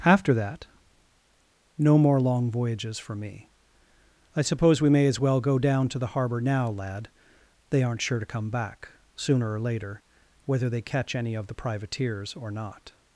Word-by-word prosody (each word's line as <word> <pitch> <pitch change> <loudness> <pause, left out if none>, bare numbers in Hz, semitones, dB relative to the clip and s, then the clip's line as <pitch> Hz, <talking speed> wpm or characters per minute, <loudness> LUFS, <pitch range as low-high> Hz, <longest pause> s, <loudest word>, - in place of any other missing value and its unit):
After 175 -4 +7
that, 105 -4 -4 1.1
no 150 0 +7
more 145 -2 +6
long 125 -1 +2
voyages 115 -2 -3
for 115 - -9
me. 105 -1 -12 0.8
I 150 - +2
suppose 165 0 +4
we 150 - +6
may 145 0 +6
as 130 -4 +2
well 135 -1 +3
go 135 -1 +2
down 135 -1 +2
to 135 +2 -5
the 125 - -2
harbor 120 -2 -2
now, 130 -1 +1
lad. 100 0 -8 0.6
They 135 -2 +3
aren't 120 -2 -2
sure 125 -3 0
to 110 - -7
come 110 0 -6
back 115 -3 -6 0.3
sooner 125 -6 +1
or 105 - -4
later, 110 -3 -5 0.4
whether 130 -2 0
they 120 0 -3
catch 130 +3 -3
any 115 -3 -3
of 110 -3 -7
the - - -11
privateers 110 -2 -5
or 110 - -10
not." 105 -1 -11
120 Hz, 180 wpm, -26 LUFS, 110-135 Hz, 1.1 s, After